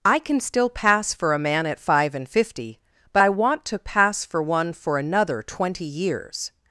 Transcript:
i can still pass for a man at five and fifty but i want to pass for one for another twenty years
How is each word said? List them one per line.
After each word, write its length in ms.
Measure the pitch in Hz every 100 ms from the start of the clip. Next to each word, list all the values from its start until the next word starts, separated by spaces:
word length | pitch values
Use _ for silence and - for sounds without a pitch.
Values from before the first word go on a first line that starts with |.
i 120 | 202 285
can 220 | - 285
still 300 | - 247 247
pass 440 | - 214 208 208
for 180 | - 160
a 80 | 147
man 280 | 147 151 160
at 120 | -
five 360 | - 147 147
and 120 | 139 131
fifty 540 | - 113 - 113 110 _ _ _
but 100 | 202
i 120 | 196
want 340 | 196 233 302 -
to 120 | 202
pass 480 | - 214 202 202 -
for 160 | 165
one 320 | 156 165 170
for 240 | 165 - 143
another 420 | 147 196 190 117
twenty 460 | - - 185 180 160
years 640 | 143 185 120 - - - _ _